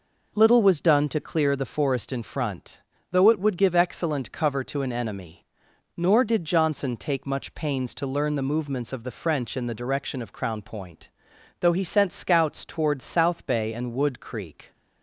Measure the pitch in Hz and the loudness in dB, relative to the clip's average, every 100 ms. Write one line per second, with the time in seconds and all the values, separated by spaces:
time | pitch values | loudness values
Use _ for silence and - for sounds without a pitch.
0 | _ _ _ 208 214 240 196 165 170 147 | _ _ _ 4 6 8 6 4 4 4
1 | 147 151 - 165 143 135 135 - 143 127 | 2 -2 -2 0 2 0 -2 0 0 0
2 | - 127 110 139 117 87 - - _ _ | -2 -6 -4 -4 -4 -4 -14 -20 _ _
3 | _ 185 196 226 202 180 196 175 180 - | _ 4 4 4 0 2 2 4 2 0
4 | 160 147 127 - 151 135 127 143 131 120 | -2 -2 -4 -2 0 0 -4 -4 -2 -2
5 | 113 101 87 87 _ _ _ _ _ - | -2 -4 -10 -16 _ _ _ _ _ -2
6 | 175 220 220 220 165 170 160 151 135 120 | 2 2 2 -2 2 2 2 0 -4 -4
7 | - 139 - 135 - - 151 135 127 - | -4 -4 -2 -4 -6 -6 -2 -2 -4 -6
8 | 135 139 151 147 135 151 147 131 117 123 | -4 -2 0 -2 0 -2 -2 -6 -4 -6
9 | 117 - 165 147 117 135 120 110 123 139 | -8 -4 -2 -2 -2 -4 -4 -4 -4 -4
10 | - 131 113 - 120 107 - 107 92 82 | -4 -8 -8 -4 -4 -4 -6 -10 -10 -14
11 | - _ _ _ - _ 175 175 190 208 | -20 _ _ _ -20 _ 0 2 0 2
12 | 196 - - 170 156 - - - 156 143 | 0 -2 0 2 2 -4 -10 -2 -2 -2
13 | - 175 165 170 - 117 110 113 123 120 | -2 2 2 0 -2 -2 -2 -4 -6 -2
14 | 147 123 - 117 87 - - _ _ _ | -2 -2 -10 -8 -8 -14 -20 _ _ _